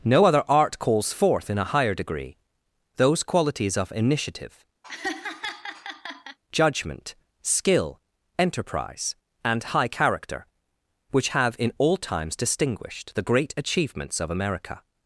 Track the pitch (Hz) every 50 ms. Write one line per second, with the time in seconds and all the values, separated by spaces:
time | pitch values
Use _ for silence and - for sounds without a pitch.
0 | - 113 127 156 202 185 151 143 - - 139 151 151 - - - - 131 113 107
1 | 104 - - - 202 190 135 87 - - 104 101 95 - - 147 135 110 95 82
2 | 87 - 82 71 65 64 - _ _ _ _ _ _ _ _ _ _ _ _ -
3 | 127 135 160 170 - - - 180 160 147 - - 107 98 - 104 92 - - 110
4 | 113 123 151 147 - - - - - - - _ _ _ _ _ _ - - -
5 | - 381 - - - 415 - - - 415 381 - - 415 - - - 403 349 -
6 | _ 349 320 - _ 269 277 _ _ _ - - 160 156 131 - - 78 69 -
7 | _ - - _ _ _ _ _ - - - - _ 196 185 135 87 73 69 _
8 | _ _ _ _ _ _ _ - 180 180 - 127 110 - - 76 58 - - -
9 | - - - _ _ _ _ _ - 117 113 117 - - - 156 131 117 - -
10 | 156 127 101 80 - - 71 64 - _ _ _ _ _ _ _ _ _ _ _
11 | _ _ - 135 - - - 143 127 120 113 - 117 113 - _ 135 156 190 185
12 | - - 95 82 80 80 - - 120 - - - 151 139 107 - - - - -
13 | - - - 110 98 - 117 127 156 - - - 139 - - 190 160 120 - -
14 | 71 69 - - 85 80 85 92 98 101 95 - - - - - _ _ _ _
15 | _